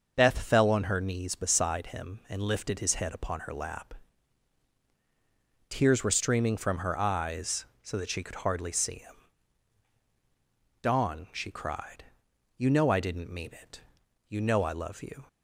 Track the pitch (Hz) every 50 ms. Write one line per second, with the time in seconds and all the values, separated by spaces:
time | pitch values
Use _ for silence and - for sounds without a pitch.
0 | _ _ _ - 127 127 - - - - 123 113 110 104 107 107 92 107 101 92
1 | 95 95 87 90 90 90 - - 92 - - - 87 85 82 82 - - - -
2 | 87 87 95 113 _ - 98 98 101 104 107 101 - - 101 - 101 92 - -
3 | 95 82 - - - - 87 82 - - 73 73 76 82 80 - - _ - -
4 | - _ _ _ _ _ _ _ _ _ _ _ _ _ _ _ _ _ _ _
5 | _ _ _ _ _ _ _ _ _ _ _ _ _ _ - - 139 135 131 -
6 | - 104 - - - - 123 117 117 113 110 - - 101 92 87 92 92 85 -
7 | 101 104 95 87 82 82 82 82 82 - - - - _ _ _ _ - - 101
8 | 90 - - 95 87 - - - - 98 92 87 87 87 - - - - 90 -
9 | - - - - _ _ _ _ _ _ _ _ _ _ _ _ _ _ _ _
10 | _ _ _ _ _ _ _ _ _ _ _ _ _ _ _ _ - 117 123 131
11 | 120 90 76 80 82 - - - - 104 - - - 78 76 - - - - -
12 | - - _ _ _ _ _ _ _ _ _ - 123 131 139 147 156 135 101 95
13 | 92 95 82 87 87 87 90 87 82 - - - - _ - - - - _ _
14 | _ _ _ _ _ _ 104 104 107 110 113 104 90 80 80 82 82 82 - -
15 | - - - 143 135 - _ _